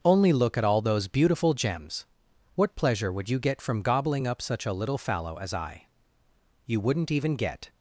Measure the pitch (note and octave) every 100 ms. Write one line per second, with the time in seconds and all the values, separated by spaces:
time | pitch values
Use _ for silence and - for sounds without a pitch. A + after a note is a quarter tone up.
0 | F3 G3 G3 C#3 A#2+ - G#2+ G#2+ A2 G#2+
1 | G2 C3+ E3+ E3 E3 C#3 A2 E2 D2+ -
2 | - _ _ _ _ - G3+ - C#3 G#2+
3 | G#2 F#2+ F#2+ B2+ C3+ C3+ - A2 B2 B2+
4 | D3 C#3+ B2 B2 - A#2+ A2+ F#2+ A2 C#3
5 | - F#2 E2 E2 F#2 F#2 D#2+ D#2+ _ _
6 | _ _ _ _ _ _ - A2+ G#2 D3+
7 | D#3+ D3 D#3 C3+ F#2+ - - _